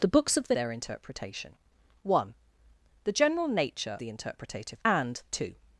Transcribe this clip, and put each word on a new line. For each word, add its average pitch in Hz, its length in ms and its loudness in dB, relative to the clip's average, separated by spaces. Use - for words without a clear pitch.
The - 60 4
Books 285 280 4
of 277 120 0
the 247 80 4
Their 120 160 0
Interpretation. - 840 -10
One, 131 320 2
The 208 100 -2
general 311 360 4
nature 143 500 -2
the 113 120 -10
interpretative - 760 -10
and. 135 360 0
Two. - 240 -6